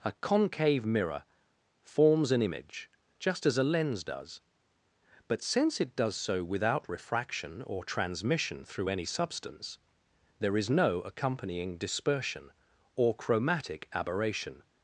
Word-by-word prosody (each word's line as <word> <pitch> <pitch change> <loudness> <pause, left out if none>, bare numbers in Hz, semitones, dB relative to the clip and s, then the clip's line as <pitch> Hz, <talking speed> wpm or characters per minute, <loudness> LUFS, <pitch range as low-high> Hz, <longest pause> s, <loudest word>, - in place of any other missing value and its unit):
A - - -2
concave 155 - +3
mirror 105 -10 0 0.6
forms 155 -2 +5
an 125 -2 +5
image 100 -7 -4 0.3
just 185 -2 -1
as 140 -4 +4
a 130 - +5
lens 145 - +1
does, - - -9 0.9
but - - -1
since 300 +5 +2
it 125 - -2
does 110 -4 +1
so 90 -1 -1
without 95 +3 0
refraction - - -4
or - - -5
transmission 90 - -1
through 95 +4 -4
any 95 -3 -1
substance, - - -4 0.6
there 100 0 +1
is 105 -2 +1
no 90 - +4
accompanying 95 -10 -4
dispersion 125 - -2 0.4
or 120 -3 +4
chromatic 125 - 0
aberration. 105 -1 -2
115 Hz, 125 wpm, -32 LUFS, 95-150 Hz, 0.9 s, forms